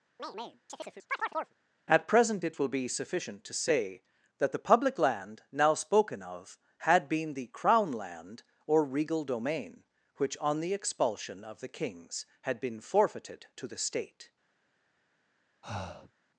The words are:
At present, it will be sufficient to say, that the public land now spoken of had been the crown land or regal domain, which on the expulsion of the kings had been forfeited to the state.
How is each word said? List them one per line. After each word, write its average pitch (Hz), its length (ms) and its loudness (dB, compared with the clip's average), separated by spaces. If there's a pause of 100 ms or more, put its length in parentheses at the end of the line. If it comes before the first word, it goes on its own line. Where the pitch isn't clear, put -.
(1900)
At 160 180 6
present, 214 380 4
it 160 160 -4
will 139 100 0
be 127 200 -2
sufficient 120 560 -6
to - 80 -12
say, 104 500 0 (360)
that 139 140 0
the 135 60 -4
public 240 400 4
land 110 520 0
now 147 220 4
spoken 202 480 2
of 90 380 -12 (200)
had 160 300 4
been 160 240 -2
the 127 140 -6
crown 202 440 2
land 92 520 -10 (240)
or 156 180 6
regal 151 400 0
domain, 123 600 -4 (320)
which 139 220 -2
on 151 220 0
the 180 140 -2
expulsion 107 680 -4
of 110 180 -14
the 127 120 -12
kings 87 540 -10 (160)
had 127 180 -4
been 113 200 -6
forfeited - 720 -2
to - 120 -12
the 110 120 -12
state. - 520 -8 (2000)